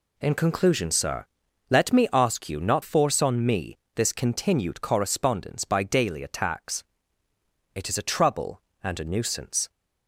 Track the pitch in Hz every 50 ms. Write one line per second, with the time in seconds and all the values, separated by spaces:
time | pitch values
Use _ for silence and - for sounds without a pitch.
0 | _ _ _ _ - 147 147 - 165 165 165 - - 185 160 - 87 82 - -
1 | - 80 67 60 - _ _ _ _ _ _ _ _ _ 127 135 - - - 254
2 | 240 - - 127 123 117 - - - - 76 73 82 101 131 156 - - - 156
3 | 147 147 - - 151 135 123 120 117 123 117 90 69 57 - _ _ _ _ -
4 | 110 - - - - 120 120 - - 208 190 139 92 82 - - - - 120 104
5 | 101 - - - - 131 117 90 - - - - - _ 101 98 101 101 - 135
6 | 123 101 80 71 69 - - - - 87 80 - _ - - - _ _ _ _
7 | _ _ _ _ _ _ _ _ _ _ _ _ _ _ _ 98 - - - 104
8 | - - - - 170 147 - - - 50 - _ _ _ _ _ - 95 90 87
9 | 80 80 90 110 120 - - - - - - - - - _ _ _ _ _ _
10 | _